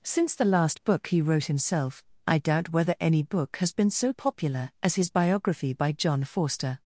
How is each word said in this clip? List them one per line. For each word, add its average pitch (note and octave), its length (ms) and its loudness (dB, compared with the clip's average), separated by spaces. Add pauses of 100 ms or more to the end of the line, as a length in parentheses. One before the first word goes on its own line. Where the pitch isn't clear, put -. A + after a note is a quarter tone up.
Since E4+ 320 -2
the B3 100 0
last F3 380 2
book - 240 0
he F3 140 2
wrote D#3 240 2
himself, C#3+ 580 -2 (240)
I E3 120 2
doubt D#3+ 300 0
whether E3 300 0
any D#3+ 220 2
book D3+ 360 -4
has F3+ 140 -2
been G#3 200 2
so B3+ 220 -2
popular C3+ 600 -4 (100)
as F#3 140 0
his F3+ 140 0
biography F3 640 0
by D3 180 0
John D3 320 0
Forster. C3+ 560 -4 (180)